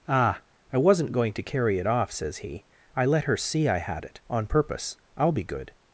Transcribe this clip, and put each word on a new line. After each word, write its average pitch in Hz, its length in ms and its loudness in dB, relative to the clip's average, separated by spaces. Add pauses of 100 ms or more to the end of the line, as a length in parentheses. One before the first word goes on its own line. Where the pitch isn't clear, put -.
"Ah, 127 340 2 (320)
I 131 40 2
wasn't 160 340 4
going 117 220 0
to - 100 -6
carry 117 340 0
it 90 80 -2
off," 113 260 2
says - 260 -6
he. - 280 -10 (300)
"I 127 100 2
let 147 200 2
her 131 120 2
see 151 320 0
I 92 80 2
had 82 260 -6
it, - 260 -16
on 113 160 0
purpose. - 500 0 (220)
I'll 156 140 2
be 107 120 -2
good." 69 300 -10 (200)